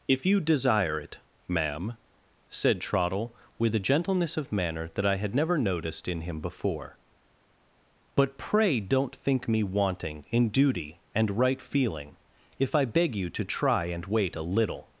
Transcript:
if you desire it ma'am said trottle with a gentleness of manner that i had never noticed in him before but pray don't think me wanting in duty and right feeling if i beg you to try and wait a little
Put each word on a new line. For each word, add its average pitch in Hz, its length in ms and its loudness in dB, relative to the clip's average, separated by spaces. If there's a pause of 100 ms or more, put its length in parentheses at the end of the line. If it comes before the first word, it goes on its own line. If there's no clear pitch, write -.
if 131 180 2
you 196 140 4
desire 120 600 2
it 73 200 -12 (280)
ma'am 82 460 -2 (560)
said 113 320 0
trottle 98 540 -2 (240)
with 113 160 2
a 107 40 2
gentleness 170 560 0
of 143 160 -4
manner 82 440 -2
that 98 100 0
i 98 120 2
had 101 180 -4
never 160 220 0
noticed 90 500 -2
in 85 140 -4
him 80 200 -6
before 80 560 -6 (1200)
but 139 240 2
pray 202 400 2
don't 131 360 0
think 131 320 -2
me 110 140 2
wanting 92 720 -2
in 117 180 4
duty 101 520 0 (120)
and 104 240 2
right 127 240 2
feeling 80 560 -2 (400)
if 131 160 0
i 143 120 4
beg 135 300 0
you 92 140 0
to 98 160 -4
try 113 400 0
and 85 220 -4
wait 101 280 0
a 80 60 -4
little 85 480 -2 (100)